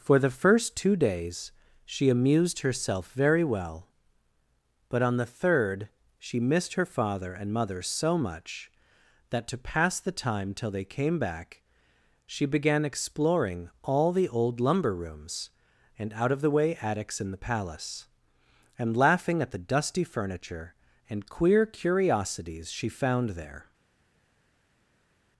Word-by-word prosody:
For 140 - +7
the 135 0 +3
first 225 - +5
two 195 +2 +3
days 85 - -1 0.3
she 135 - +2
amused 150 +8 +4
herself 130 - -2
very 150 +5 +4
well, 90 - -4 1.0
but 125 0 +1
on 120 0 +2
the 120 -1 -1
third 110 - +1 0.3
she 120 - -5
missed 160 +9 +1
her 180 -2 0
father 100 - -3
and 100 +2 -7
mother 100 -6 -3
so 165 - +1
much 90 - -6 0.6
that, 120 - -4
to 125 - -6
pass 175 +7 +1
the 190 - -4
time 100 - -4
till 110 0 -5
they 95 -1 -8
came 155 +5 +1
back, 85 - -6 0.6
she 145 - -2
began 150 +1 +2
exploring 145 - -1
all 150 +4 +3
the 185 0 +2
old 120 -1 -1
lumber 135 - +2
rooms 80 -2 -8 0.5
and 105 +1 -7
out 120 +4 0
of 140 0 0
the 155 -1 +3
way 155 +3 +2
attics 105 0 -4
in 100 - -5
the 95 - -8
palace, 95 -5 -6 0.7
and 115 -1 -1
laughing 170 +5 +5
at - - -2
the 100 - -7
dusty 145 - 0
furniture 90 - -8 0.4
and 105 -1 -7
queer 200 +6 +5
curiosities 105 - -1
she 115 - -4
found 125 +1 0
there. 80 -7 -12
120 Hz, 140 wpm, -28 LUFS, 95-155 Hz, 1.0 s, For